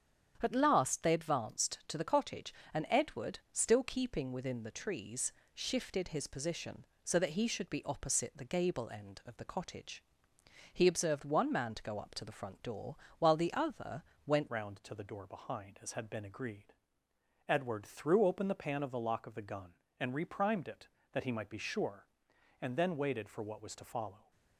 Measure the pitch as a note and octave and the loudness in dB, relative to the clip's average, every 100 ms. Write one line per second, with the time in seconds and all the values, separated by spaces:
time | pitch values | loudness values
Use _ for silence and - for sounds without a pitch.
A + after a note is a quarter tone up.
0 | _ _ _ - A3+ B3 D4 G3+ C3 - | _ _ _ -4 0 4 8 8 6 2
1 | E3+ E3 D#3+ C#3 A2 - - - - - | 4 4 4 0 0 -2 -2 -2 -8 -6
2 | D#3+ F#3+ - - - - - D#3 - B3 | 4 4 4 -8 -10 -14 -4 -2 4 2
3 | D#4+ - G#2+ - _ - - A#3 C4 B3+ | 2 -2 -6 -6 _ -2 4 4 4 -4
4 | B3+ E3+ C3 B2+ C3 B2 A2 - - D3+ | -2 -2 -2 -4 -2 -4 -6 -6 -4 -6
5 | G2+ B2 - - _ - - B3+ - F#3+ | -6 -4 -4 -6 _ -6 -2 -2 0 -4
6 | F3+ D3+ - C#3 D#3 E3 - - - _ | -2 -4 -4 -4 -4 -4 -8 -12 -16 _
7 | - F3 F3+ D#3+ A3+ - F#3+ D3 - - | 2 2 4 0 0 -2 -4 -4 -4 -6
8 | C#3 - B2 - B2+ F3+ F3+ D3 A2+ G#2+ | 0 0 0 -8 -2 2 2 0 -6 -10
9 | G2+ F#2+ - A#2 A#2 - F3 - - - | -12 -14 -16 -14 -6 -6 -6 -12 -12 -14
10 | _ _ _ _ - - - - F3+ E3+ | _ _ _ _ -20 -20 -16 6 6 8
11 | E3+ C#3+ C#3+ D3+ C4+ G3 A#2 G#2+ - G#2 | 2 0 2 2 4 0 0 -4 -6 -6
12 | - - G2+ - G2+ F2+ - G2+ G#2+ - | -6 -10 -12 -10 -10 -8 -8 -6 -8 -10
13 | - - D#3+ D#3+ E3+ - D#4 - - G#2+ | -18 4 6 6 4 2 -2 -2 -8 -10
14 | - _ - D3 D3 A2+ G#2 G2+ - G#2+ | -12 _ 2 2 2 -4 -6 -12 -12 -10
15 | G2+ G#2 F#2+ F#2 - A#2+ G2 G2+ G#2+ - | -8 -10 -10 -12 -6 -6 -8 -14 -8 -8
16 | A2 A2+ G2+ G2 B2+ G2+ - _ _ _ | -6 -8 -8 -8 -8 -8 -18 _ _ _
17 | _ _ _ _ - D3+ B2+ G#2+ G#2 - | _ _ _ _ 0 0 2 -4 -6 -6
18 | C#3+ G3 F#3+ F3+ G3 F#3 D#3 C#3+ C#3 B2 | 4 6 6 4 -2 -2 -2 -2 -2 -2
19 | A2+ A2+ - A2+ G#2 G2+ F2+ _ _ _ | -2 -2 -4 -10 -8 -10 -10 _ _ _
20 | B2+ C3 E3+ - G3+ A3 A2+ G2+ - _ | -4 -2 -4 0 2 2 -2 -12 -18 _
21 | _ C3+ B2+ A2+ G#2 G#2+ - G#3+ C#3+ G2+ | _ -4 -2 -4 -4 -6 -4 -2 -2 -4
22 | - _ _ _ _ _ C3+ B2+ F3+ D3 | -20 _ _ _ _ _ -4 2 0 2
23 | C#3+ B2 G#2 - G#2 G#2+ G#2+ - G2+ A#2 | 0 -2 -6 -8 -8 -8 -12 -14 -6 -4
24 | G#2 G2 _ _ _ | -4 -8 _ _ _